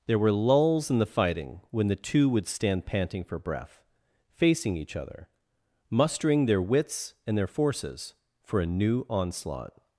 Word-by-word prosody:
There 115 -1 +3
were 110 0 +4
lulls 145 +9 +4
in 125 -4 +2
the 110 - +3
fighting 85 - -2
when 110 -3 0
the 100 - +1
two 140 +9 +3
would 110 -8 0
stand 95 -4 -1
panting 95 -2 -3
for - - -8
breath, - - -9 0.5
facing 165 - +2
each 75 -3 -9
other, - - -11 0.6
mustering 145 +3 +3
their 105 -5 +3
wits 135 - -1
and 110 -2 -1
their 100 -2 0
forces 145 +3 -3 0.3
for - - -2
a 85 - -1
new 105 +9 0
onslaught. 90 - -5
110 Hz, 160 wpm, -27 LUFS, 95-140 Hz, 0.6 s, were